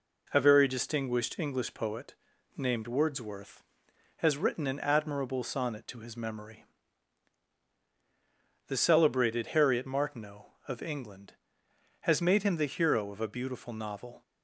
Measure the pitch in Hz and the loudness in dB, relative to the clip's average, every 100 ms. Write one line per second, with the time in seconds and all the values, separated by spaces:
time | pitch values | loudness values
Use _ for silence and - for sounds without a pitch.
0 | _ _ _ 143 135 143 139 127 - 147 | _ _ _ 4 8 8 6 2 -2 -2
1 | 135 120 117 - 151 131 117 - 110 110 | 0 -2 -2 -4 -4 -2 -6 -4 -4 -4
2 | - _ _ _ _ - 131 117 110 127 | -10 _ _ _ _ -4 -2 -2 -2 0
3 | 156 127 107 101 95 - _ _ _ _ | 0 -2 -8 -10 -12 -20 _ _ _ _
4 | _ _ 165 143 180 - 139 139 143 151 | _ _ 0 2 -2 0 -4 -2 2 2
5 | 151 143 131 131 120 139 123 110 - 120 | 2 -4 -2 -4 -4 -2 -2 -4 -10 -12
6 | 117 113 113 107 107 110 _ _ _ _ | -12 -6 -6 -6 -12 -18 _ _ _ _
7 | _ _ _ _ _ _ _ _ _ _ | _ _ _ _ _ _ _ _ _ _
8 | _ _ _ _ _ _ _ 131 - 165 | _ _ _ _ _ _ _ 0 4 6
9 | 156 127 120 117 110 156 143 123 131 135 | 6 4 2 2 0 2 4 2 0 -2
10 | 143 117 104 101 - _ - 120 170 147 | -2 -6 -12 -14 -20 _ -8 -6 -6 -6
11 | 113 98 98 _ _ _ _ _ _ _ | -8 -14 -18 _ _ _ _ _ _ _
12 | - 151 170 208 208 165 147 - 165 123 | 0 2 4 4 2 0 -2 0 2 2
13 | 101 101 110 120 127 127 - 110 107 104 | 0 -4 -4 -4 -6 -6 -8 -6 -6 -8
14 | 123 - _ _ | -12 -16 _ _